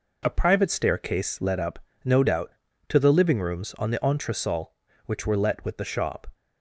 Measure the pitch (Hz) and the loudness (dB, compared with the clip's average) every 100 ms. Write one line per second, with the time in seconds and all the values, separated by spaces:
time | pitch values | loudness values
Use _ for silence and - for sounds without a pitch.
0 | _ _ 123 - 175 190 196 - 107 80 | _ _ -2 0 2 2 2 0 0 0
1 | - 92 - - 95 92 85 - - _ | -2 -4 -4 -4 -2 -2 -4 -8 -20 _
2 | 127 127 127 82 85 _ _ _ _ 147 | 2 4 4 0 -4 _ _ _ _ 4
3 | 139 151 175 117 87 87 98 - 110 117 | 6 4 4 2 0 -4 -8 -6 -4 0
4 | 135 147 - 107 107 85 82 _ _ _ | 0 0 -4 -4 -4 -4 -6 _ _ _
5 | - 110 110 104 104 - - - 98 - | -8 -4 -2 0 0 -2 -6 -8 -6 -4
6 | 80 - - - _ _ | -4 -6 -14 -18 _ _